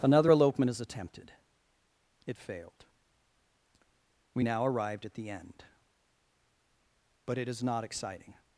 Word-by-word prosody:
Another 150 Hz, +4 st, +8 dB
elopement 140 Hz, -4 st, +6 dB
is 120 Hz, -1 st, -5 dB
attempted. 120 Hz, -, -12 dB, 0.9 s
It -, -, -8 dB
failed. -, -, -14 dB, 1.5 s
We 125 Hz, -1 st, +1 dB
now 115 Hz, +1 st, +1 dB
arrived 105 Hz, -5 st, -2 dB
at -, -, -15 dB
the 110 Hz, -2 st, -10 dB
end. 100 Hz, -4 st, -14 dB, 1.6 s
But 125 Hz, -, -3 dB
it 125 Hz, -1 st, -4 dB
is 125 Hz, -1 st, -7 dB
not 120 Hz, -2 st, -1 dB
exciting. 110 Hz, -, -9 dB
120 Hz, 120 wpm, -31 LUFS, 110-130 Hz, 1.6 s, Another